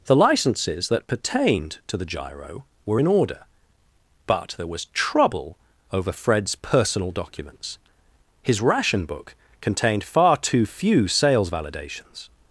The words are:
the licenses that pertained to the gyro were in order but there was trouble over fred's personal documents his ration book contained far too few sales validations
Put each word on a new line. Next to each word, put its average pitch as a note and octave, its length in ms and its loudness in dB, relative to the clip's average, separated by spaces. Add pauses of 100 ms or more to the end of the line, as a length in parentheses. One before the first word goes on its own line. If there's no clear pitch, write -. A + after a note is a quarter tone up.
the C3 80 6
licenses C#3 720 2
that - 200 -2
pertained A#2+ 680 -2 (100)
to - 80 -6
the F#2 100 -6
gyro C#2+ 600 -12 (200)
were A2 160 2
in D3 80 4
order F#3 320 2 (880)
but - 300 -2
there F2 100 -8
was E2+ 260 -8
trouble F2 640 0 (340)
over F#2+ 220 -2
fred's G#2+ 420 0
personal G#2 560 0
documents - 680 -12 (600)
his A2 200 2
ration B2 440 0
book - 300 -12 (240)
contained G#2+ 460 0
far E3 320 4
too - 280 2
few E3 440 2
sales A#2 420 2
validations D2+ 800 -10 (220)